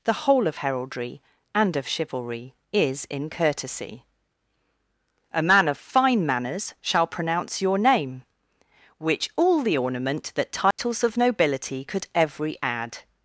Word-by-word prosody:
The 225 - +2
whole 275 - +3
of 155 - -4
heraldry 130 -1 -5 0.3
and 205 -7 +3
of 135 - -3
chivalry 125 -4 -5 0.2
is 140 -9 +1
in 145 +2 -6
courtesy. 150 -6 -3 1.3
A 160 - 0
man 190 -1 +7
of 145 - 0
fine 260 -7 +3
manners 130 +8 -2
shall 165 - +2
pronounce 170 +2 -3
your 195 0 +2
name 175 - +2 0.8
which 160 0 -1
all 335 -3 +4
the 210 - +1
ornament 130 +3 -3
that - - -2
titles 235 +5 0
of 235 0 +1
nobility 145 - +1
could 195 +4 -5
every 155 -2 0
add. 120 -3 -3
155 Hz, 135 wpm, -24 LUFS, 130-205 Hz, 1.3 s, man